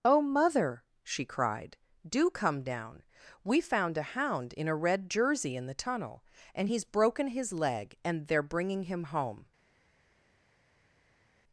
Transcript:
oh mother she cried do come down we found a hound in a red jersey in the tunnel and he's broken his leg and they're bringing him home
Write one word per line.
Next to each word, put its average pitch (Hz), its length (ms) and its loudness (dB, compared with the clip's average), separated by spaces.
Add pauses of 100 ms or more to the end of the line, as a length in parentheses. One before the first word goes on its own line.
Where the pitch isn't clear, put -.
oh 277 160 8
mother 277 640 2 (200)
she - 220 -4
cried 117 520 -2 (320)
do 320 220 2
come 147 320 -2
down 123 400 -8 (400)
we 254 180 2
found 175 380 0
a 147 180 -6
hound 180 360 -2
in 156 140 -4
a 160 60 0
red 175 380 0
jersey 233 440 0
in 127 120 -6
the 135 120 -8
tunnel 196 440 -6 (320)
and 196 140 0
he's 226 180 0
broken 233 420 2
his 254 240 -4
leg 135 540 -2
and 160 240 -2
they're 156 120 4
bringing 180 440 -2
him 170 260 -6
home 123 360 -4 (2000)